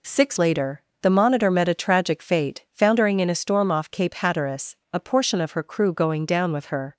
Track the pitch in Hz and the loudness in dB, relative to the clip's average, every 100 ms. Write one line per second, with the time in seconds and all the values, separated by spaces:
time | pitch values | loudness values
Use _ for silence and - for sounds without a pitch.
0 | - - 277 - 170 156 135 151 _ _ | -2 0 2 2 0 0 -4 -8 _ _
1 | 190 190 226 254 202 180 175 170 - 185 | 2 4 4 2 2 2 0 -2 0 0
2 | 185 - - 170 139 - _ - 208 226 | 0 -4 0 -2 -2 -8 _ 0 2 4
3 | 208 196 175 175 - 202 196 156 - - | 2 2 0 -2 -2 0 0 -2 -4 -4
4 | 180 - 180 170 139 135 - - _ 185 | -4 -2 -4 -2 -4 -6 -8 -12 _ -8
5 | - 262 254 190 160 170 - - 202 165 | 0 0 0 -2 -2 -6 -8 -2 0 2
6 | 160 156 156 175 180 147 - 143 135 | -2 -2 -2 -2 0 -4 -4 -8 -6